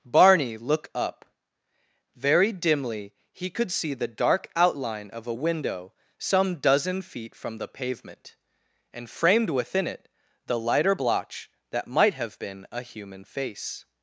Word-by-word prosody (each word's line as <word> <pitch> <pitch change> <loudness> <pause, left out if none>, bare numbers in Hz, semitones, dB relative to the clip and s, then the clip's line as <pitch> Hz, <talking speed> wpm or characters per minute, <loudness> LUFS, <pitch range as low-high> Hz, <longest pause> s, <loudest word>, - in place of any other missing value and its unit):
Barney 140 -3 +7
look 150 +7 -1
up. - - -4 0.9
Very 175 +9 +4
dimly 135 - -1 0.2
he 185 0 -6
could 235 +1 -2
see 155 -4 -1
the 130 - -3
dark 120 - +1
outline 130 - +1
of 115 0 -11
a 120 - -2
window 125 - -3 0.3
some 190 -2 +2
dozen 145 +7 +2
feet 120 -11 -11
from 110 -1 -8
the - - -5
pavement, 130 -2 -8 0.6
and 120 -1 -10
framed 195 +5 +4
within 165 +7 0
it - - -8 0.4
the 120 -1 0
lighter 145 +12 +3
blotch 130 -10 -2 0.2
that - - -3
might - - +4
have - - -6
been 95 -1 -9
a 120 - -5
human 100 -5 -13
face. 130 -2 -6
135 Hz, 145 wpm, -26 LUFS, 115-175 Hz, 0.9 s, Barney